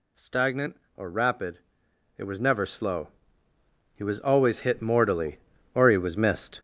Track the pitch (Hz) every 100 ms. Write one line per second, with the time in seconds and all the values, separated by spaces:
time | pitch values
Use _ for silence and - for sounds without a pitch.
0 | _ _ - 135 131 131 147 - _ -
1 | 92 95 123 120 92 85 _ _ _ _
2 | _ - 101 98 127 110 95 - 104 87
3 | 78 _ _ _ _ _ _ _ _ _
4 | 101 104 135 139 127 107 127 120 113 120
5 | 107 87 80 - _ _ _ 123 127 98
6 | 87 87 110 90 - -